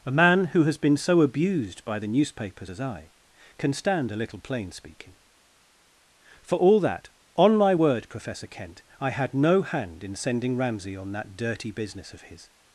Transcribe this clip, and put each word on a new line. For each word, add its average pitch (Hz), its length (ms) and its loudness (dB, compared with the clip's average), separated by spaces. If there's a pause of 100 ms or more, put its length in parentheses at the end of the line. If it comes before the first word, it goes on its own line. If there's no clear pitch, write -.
A 131 80 -6
man 175 340 4
who 175 180 2
has 151 160 0
been 147 180 4
so 175 240 4
abused 143 640 0
by 107 140 -4
the 104 80 -6
newspapers 107 640 -4
as 92 120 -12
I, 95 300 -10 (460)
can 139 160 -2
stand 147 400 -2
a 104 40 -6
little 110 220 -6
plain 104 320 -8
speaking. 80 460 -20 (1200)
For - 160 -2
all 202 240 6
that, 110 300 -2 (240)
on 214 220 6
my 196 180 6
word, 151 380 2
Professor 110 360 -10
Kent, 87 360 -16 (180)
I 135 100 -2
had 127 240 -4
no 165 280 4
hand 95 420 -6
in 98 100 -8
sending 123 440 -2
Ramsay 101 400 -4
on 98 160 -10
that 101 240 -10
dirty 117 340 -6
business 98 400 -10
of - 100 -20
his." - 280 -20 (240)